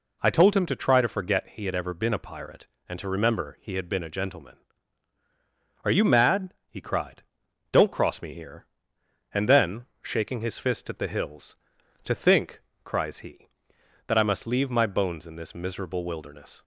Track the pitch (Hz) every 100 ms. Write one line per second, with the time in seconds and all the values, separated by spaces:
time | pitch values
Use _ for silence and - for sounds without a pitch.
0 | _ _ 110 - 196 190 175 131 - 131
1 | 123 - 92 95 - - 98 90 87 87
2 | 113 107 - 78 73 - - _ - 90
3 | 95 95 113 104 73 - - 92 90 95
4 | 82 95 98 90 65 - _ _ _ _
5 | _ _ _ _ _ _ _ _ 107 135
6 | 214 120 127 196 185 _ _ 101 - 90
7 | 71 - _ _ _ _ _ 135 127 -
8 | 95 - 80 78 76 82 _ _ _ _
9 | _ _ _ 104 107 135 87 107 - _
10 | - 120 104 120 113 - 127 120 - 107
11 | 92 104 78 76 - - _ _ _ _
12 | - 120 - 185 90 - _ _ - 95
13 | 78 - 82 - _ _ _ _ _ _
14 | - 110 107 95 - 127 135 120 110 95
15 | 95 82 82 82 82 87 90 92 90 90
16 | 87 82 76 73 73 -